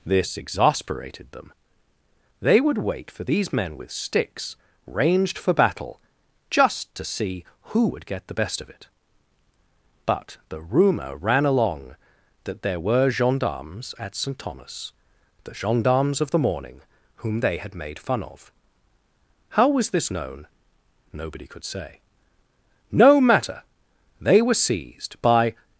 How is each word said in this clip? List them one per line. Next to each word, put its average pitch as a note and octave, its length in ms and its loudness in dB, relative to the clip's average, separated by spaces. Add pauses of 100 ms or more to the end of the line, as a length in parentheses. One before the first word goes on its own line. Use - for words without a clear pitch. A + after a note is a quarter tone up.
This F#2 320 0
exasperated D2+ 920 -2
them; - 200 -16 (880)
they D#3 180 6
would C#4 180 0
wait F#2+ 340 -4
for - 120 -12
these F3+ 300 -2
men F2 240 -2
with C2 140 -14
sticks, - 640 -6 (320)
ranged F3 500 0
for - 160 -2
battle, F#2 460 0 (500)
just - 460 0
to E2+ 100 -8
see F#2 380 -6 (220)
who A3+ 220 2
would - 220 -2
get - 220 -8
the - 120 -4
best - 200 -2
of - 100 -14
it. - 180 -20 (1160)
But - 320 -2 (120)
the D#2 120 -10
rumour F2 560 2
ran A#2 280 2
along F2 500 0 (500)
that - 180 -8
there F2+ 160 -2
were A#2+ 300 2
gendarmes A2+ 920 -2
at G#2+ 180 -10
Saint C3+ 220 -6
Thomas, - 540 -12 (520)
the - 100 -14
gendarmes B2+ 680 0
of D3+ 100 -2
the E3+ 80 2
morning C#2 440 -2 (340)
whom A2 240 -4
they G2 180 0
had G2+ 160 -10
made D#2 240 -10
fun A#2+ 240 -4
of. - 300 -16 (1000)
How A#3+ 180 4
was C#4 220 0
this - 200 -2
known? C#2+ 360 -8 (680)
nobody D#2 340 -10
could - 180 -18
say. - 360 -10 (920)
No C4+ 300 8
matter! A3+ 400 2 (580)
they F#3+ 220 6
were A#3 120 2
seized - 680 -4
by A#2 320 6 (260)